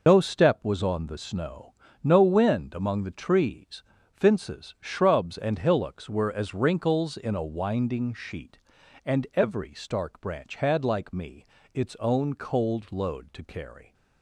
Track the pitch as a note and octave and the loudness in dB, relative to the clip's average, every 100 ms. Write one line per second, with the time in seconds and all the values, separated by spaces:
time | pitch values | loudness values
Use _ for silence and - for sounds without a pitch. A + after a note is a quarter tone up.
0 | D#3+ F#3+ - - D#3+ - G#2+ G2 G2 F2 | 8 6 4 4 4 4 -2 0 0 -2
1 | D#2 D2+ - F#2+ D2+ C2+ - _ - _ | -4 -8 -6 -6 -6 -10 -20 _ -20 _
2 | C#3 F3+ F#3+ G3 A#3 F2+ C#2 F2 G2+ G2+ | 4 6 6 6 4 2 -4 -4 -2 -2
3 | F#2+ - - F#3 C3 - - - _ _ | -4 -8 0 2 2 -6 -18 -20 _ _
4 | _ _ G3 G#3+ - - - - - - | _ _ 4 4 -2 -14 -16 -16 -12 2
5 | F#3+ C#3+ F2 - A2 G2 A#2+ E3 D2+ - | 4 4 0 -6 -4 0 2 2 0 -10
6 | - G#2+ G#2+ G#2 G#2 F#2 C3+ F3+ E3 D#3+ | -6 -2 -2 -2 -6 0 0 0 0 0
7 | E3 - A2+ G2 D#2+ E2 F#2+ A#2 A#2+ A#2+ | -2 -6 -4 -4 -4 -4 -2 0 -2 -2
8 | B2 A#2 - E2+ C2 - _ _ - - | -4 -6 -10 -12 -12 -20 _ _ -20 -12
9 | - C3+ B2 - A3 - - - - G#2+ | -2 -2 0 0 0 -2 -8 -14 -6 -4
10 | E2 - G2 D#2 - - C#3 D#3+ B2+ G#2 | -4 -8 -8 -8 -12 -4 -2 0 0 -2
11 | - F2+ D#2+ C#2 _ _ _ C3 B2+ - | -4 -8 -8 -14 _ _ _ -6 -6 -4
12 | A2+ B2+ C#3+ C#3 - B2+ A2+ A2+ - F#2+ | 0 0 0 -6 -2 -2 0 -2 -6 -4
13 | F#2+ C#2 B1 - E2 F2+ C2 B1+ - _ | -4 -4 -12 -18 -14 -12 -12 -16 -20 _
14 | _ _ | _ _